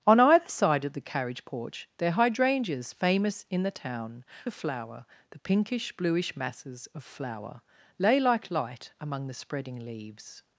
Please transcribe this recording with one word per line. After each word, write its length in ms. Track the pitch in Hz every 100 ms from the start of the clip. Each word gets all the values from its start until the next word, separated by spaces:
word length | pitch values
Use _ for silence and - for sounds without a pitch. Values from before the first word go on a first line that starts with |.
| -
On 120 | 226
either 300 | 254 339 339
side 340 | - 180 143
of 100 | 143
the 80 | 143
carriage 440 | - 143 123 123
porch 420 | - 127 120 - - -
their 140 | 170
hydrangeas, 800 | 175 240 226 262 269 214 131 120
famous 540 | - 180 196 208 - -
in 100 | 180
the 80 | 190
town, 560 | - 131 120 113 117 - - 247
flower; 580 | - 156 127 113 117 120 - _
the 100 | -
pinkish, 560 | - 196 208 247 - -
bluish 400 | 175 170 180 -
masses 500 | 131 - 139 123 -
of 80 | -
flower 600 | - - 131 110 104 123 _ _ _ _
lay 220 | 190 277
like 280 | 262 233 -
light 440 | 170 120 123 - _
among 260 | 151 139 135
the 80 |
spreading 500 | 127 - 143 131 123
leaves. 600 | 117 113 107 107 - - _